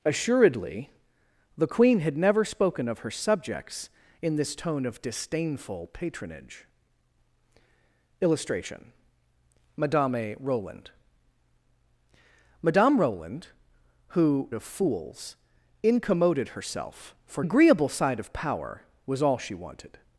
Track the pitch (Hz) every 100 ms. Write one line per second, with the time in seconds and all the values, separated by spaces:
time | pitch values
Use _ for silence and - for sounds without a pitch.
0 | 151 143 - 254 208 120 90 92 143 _
1 | _ _ _ _ _ - 156 - 247 226
2 | 156 143 190 208 214 - 190 - 120 110
3 | 113 - - 214 - 80 - - - _
4 | _ _ 170 151 143 - 170 147 127 -
5 | 127 107 - 160 165 139 - 92 85 -
6 | 175 - 87 76 64 - _ _ _ _
7 | _ _ _ _ _ _ _ _ _ _
8 | _ _ 175 156 - 101 - - 117 _
9 | _ _ _ _ _ _ _ - 151 147
10 | 135 123 110 107 135 123 92 - - _
11 | _ _ _ _ _ _ _ _ _ _
12 | _ _ _ _ _ _ 165 170 247 285
13 | 143 92 80 135 - _ _ _ _ _
14 | _ 180 156 139 - 110 - - 190 95
15 | 73 - - - _ _ _ _ 220 240
16 | - 175 175 147 110 - - 90 60 -
17 | - _ _ - 156 226 330 196 139 -
18 | 143 117 101 - 156 101 64 50 _ _
19 | - 131 147 127 - 92 85 - - -
20 | _